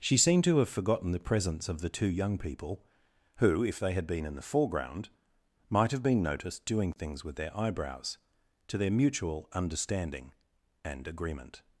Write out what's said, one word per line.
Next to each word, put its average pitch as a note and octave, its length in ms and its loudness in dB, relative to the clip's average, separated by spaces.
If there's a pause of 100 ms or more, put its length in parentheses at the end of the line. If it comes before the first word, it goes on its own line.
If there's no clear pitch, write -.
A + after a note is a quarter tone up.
She - 160 2
seemed E3+ 280 6
to F3 120 6
have B2+ 120 4
forgotten F#2+ 420 0
the F2 80 0
presence F2 500 -2
of D#2+ 120 -6
the E2+ 80 -2
two G#2 200 0
young G2 300 0
people, D2+ 440 -8 (520)
who, G2+ 280 6
if G#2+ 160 -2
they F#2 140 0
had F2+ 140 -2
been E2 180 -2
in D2 100 -6
the C2+ 60 -10
foreground, E2+ 680 -2 (600)
might G#2+ 220 4
have C3+ 100 -4
been B2 220 4
noticed D#2+ 420 -4
doing G#2 260 0
things D2+ 320 -8
with D2 120 -10
their D#2 200 -8
eyebrows E2 640 -6 (500)
to G2+ 120 -4
their G2 120 2
mutual G#2 600 0
understanding D#2+ 800 -4 (500)
and C2+ 240 -10
agreement. D#2+ 540 -8 (200)